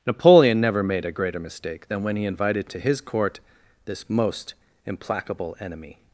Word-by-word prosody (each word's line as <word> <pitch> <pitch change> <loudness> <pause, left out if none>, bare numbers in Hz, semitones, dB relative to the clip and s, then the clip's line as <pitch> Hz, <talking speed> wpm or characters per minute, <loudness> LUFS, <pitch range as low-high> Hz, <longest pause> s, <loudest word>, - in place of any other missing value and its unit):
Napoleon 160 -10 +8
never 110 -3 +1
made 95 -3 -3
a 85 - -5
greater 90 +1 -5
mistake 80 0 -11
than 100 -1 -5
when 105 0 -3
he 105 0 -4
invited 100 +1 -3
to - - -11
his 140 +1 -1
Court 110 -8 -4 0.5
this - - -10
most 110 -1 -3 0.3
implacable - - -7
enemy. 80 -3 -14
105 Hz, 165 wpm, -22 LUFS, 95-115 Hz, 0.5 s, Napoleon